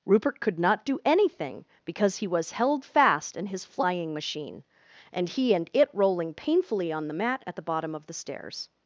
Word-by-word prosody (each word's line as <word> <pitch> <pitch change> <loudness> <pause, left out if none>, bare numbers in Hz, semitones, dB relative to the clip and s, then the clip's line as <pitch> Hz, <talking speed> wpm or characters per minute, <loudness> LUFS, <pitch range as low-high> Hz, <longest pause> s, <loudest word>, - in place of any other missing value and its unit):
Rupert 210 +8 +3
could 210 -7 -1
not 180 +5 +3
do 270 -1 -1
anything 335 +5 +2 0.2
because 195 +3 0
he 210 - -4
was 170 -2 -1
held 270 +4 +1
fast 270 - +4
in 175 +4 -6
his 190 -2 -7
flying 175 -3 -2
machine, 150 -1 -7 0.5
and 180 -1 -2
he 250 +3 +2
and 165 -3 -1
it 290 +1 +6
rolling 185 -5 +1
painfully 230 - 0
on 155 -1 -4
the 150 - -7
mat 240 +10 -1
at 180 - -10
the - - -9
bottom 160 -1 -3
of 155 0 -12
the 165 - -13
stairs. - - -9
185 Hz, 195 wpm, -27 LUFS, 165-245 Hz, 0.5 s, it